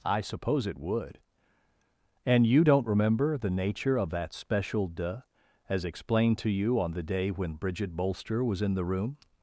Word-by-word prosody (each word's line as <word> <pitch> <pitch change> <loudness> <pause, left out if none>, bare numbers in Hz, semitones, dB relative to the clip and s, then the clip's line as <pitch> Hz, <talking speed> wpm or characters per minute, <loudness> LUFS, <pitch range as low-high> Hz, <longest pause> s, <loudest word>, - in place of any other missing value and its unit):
"I - - +1
suppose - - -2
it - - -5
would." - - -5 1.1
"And 120 -1 +6
you 135 +8 +7
don't 140 -6 +6
remember 110 +8 +3
the 105 -7 -3
nature 100 +8 0
of - - 0
that 85 -2 -5
special 100 -1 -2
de, 90 +7 -6 0.5
as 95 -2 -1
explained 110 +7 +1
to 115 - -2
you 105 +4 +1
on 85 -4 -2
the 85 0 -5
day 95 +4 -1
when 90 -5 -5
Bridget 95 +1 -5
Bolster 95 +6 -2
was 105 -6 -1
in 100 -2 +1
the 90 -2 -2
room?" 95 +10 -3
100 Hz, 180 wpm, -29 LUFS, 90-115 Hz, 1.1 s, you